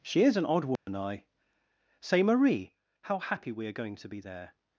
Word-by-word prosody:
She - - +3
is 275 - +6
an 175 - +2
odd 160 +1 +1
woman 125 -7 -5
I 100 +1 -7 0.8
Say, 180 0 +3
Marie, 245 +7 +3 0.3
how 200 -1 -3
happy 130 -8 -5
we 110 0 -8
are 105 - -8
going 105 -4 -8
to - - -16
be 105 - -12
there 90 -2 -14
120 Hz, 200 wpm, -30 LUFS, -, 0.8 s, is